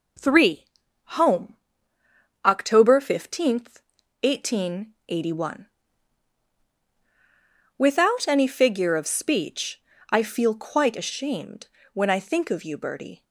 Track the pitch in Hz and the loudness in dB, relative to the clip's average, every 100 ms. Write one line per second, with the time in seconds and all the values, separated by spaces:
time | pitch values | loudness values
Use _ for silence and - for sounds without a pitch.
0 | _ _ 285 311 226 151 _ _ _ _ | _ _ 2 4 4 0 _ _ _ _
1 | _ - 330 180 - _ _ _ _ _ | _ 2 2 2 -4 _ _ _ _ _
2 | _ _ _ _ 190 190 - 220 226 269 | _ _ _ _ -2 -2 4 6 6 4
3 | 277 165 - - 320 233 233 _ _ _ | 2 -6 -6 -2 0 -2 -6 _ _ _
4 | _ _ 254 185 - 220 180 180 220 _ | _ _ -2 -2 -4 -4 -4 -6 -12 _
5 | - 170 160 160 156 - 190 _ _ _ | -8 -6 -4 -6 -8 -10 -20 _ _ _
6 | _ _ _ _ _ _ _ _ _ _ | _ _ _ _ _ _ _ _ _ _
7 | _ _ _ _ _ _ _ _ 277 277 | _ _ _ _ _ _ _ _ 2 4
8 | 302 494 - 285 262 - 254 196 175 160 | 2 2 0 2 2 2 2 2 0 0
9 | 147 - - 262 147 - - - _ _ | -2 -6 -2 -2 -2 -8 -10 -12 _ _
10 | - 220 214 - 233 220 - 302 285 - | -2 -2 0 0 -2 -2 -4 0 0 -2
11 | - - 285 196 - - - _ _ - | -10 -8 -6 -8 -8 -18 -20 _ _ -2
12 | 202 190 - 330 330 175 160 147 143 151 | 0 0 -2 -4 -2 -6 -6 -8 -8 -8
13 | 139 - _ | -14 -16 _